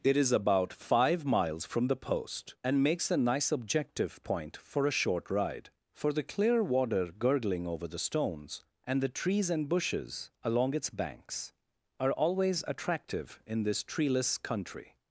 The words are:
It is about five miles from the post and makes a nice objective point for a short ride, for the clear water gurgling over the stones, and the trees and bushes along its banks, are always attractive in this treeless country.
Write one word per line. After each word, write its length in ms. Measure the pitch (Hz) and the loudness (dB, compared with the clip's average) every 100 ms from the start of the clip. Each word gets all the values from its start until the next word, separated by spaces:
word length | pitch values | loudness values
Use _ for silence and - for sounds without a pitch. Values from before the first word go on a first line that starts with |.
It 140 | 135 139 | 4 4
is 140 | 127 | 4
about 420 | 117 101 95 92 | 4 4 4 2
five 520 | - - 120 135 175 | -6 2 4 4 2
miles 380 | 139 110 85 80 - | 2 2 2 -2 -4
from 200 | 120 127 | -2 0
the 80 | |
post 600 | 131 - 87 - - - - | -2 0 -2 -2 -12 -14 -6
and 180 | 127 139 | 0 2
makes 300 | 143 175 - | 2 0 0
a 60 | 170 | 2
nice 340 | 120 135 - | 2 0 0
objective 680 | 139 110 156 143 - 95 - | -2 0 -2 -2 -4 -4 -4
point 340 | - 92 78 - | -4 -4 -4 -14
for 300 | - 143 143 | -6 -2 0
a 100 | 139 | 0
short 320 | 113 87 - | 0 -2 0
ride, 400 | 98 90 64 - _ _ | 0 0 -4 -12 _ _
for 180 | - 147 | -2 0
the 120 | 147 | 0
clear 400 | 135 - 214 240 | -4 0 2 2
water 480 | 185 127 127 101 90 | 2 2 4 2 0
gurgling 560 | 98 120 139 110 90 87 | 0 2 2 2 0 -2
over 200 | 82 82 | -4 -6
the 120 | 82 | -6
stones, 680 | - 156 127 78 76 - _ _ | -2 0 -2 -4 -10 -14 _ _
and 160 | - 135 | -4 -2
the 140 | 131 | 0
trees 380 | - 180 202 175 | -2 0 0 0
and 180 | 160 143 | -2 0
bushes 640 | 175 - 82 58 - - _ | 0 0 -4 -6 -12 -14 _
along 320 | 120 117 131 | 0 2 2
its 160 | 139 - | 0 -4
banks, 640 | 101 82 57 - - - _ _ _ _ _ | -4 -6 -6 -10 -10 -10 _ _ _ _ _
are 120 | 131 | -2
always 520 | - 156 185 190 175 - | 2 0 2 0 0 -4
attractive 760 | 139 - 165 - 90 71 - | -4 -2 -2 -2 -6 -6 -14
in 160 | - 113 | -4 -2
this 220 | 104 104 | 0 -2
treeless 560 | - - 147 127 127 - | -4 0 2 2 0 -4
country. 560 | - 107 92 - - _ _ | -4 -4 -4 -10 -14 _ _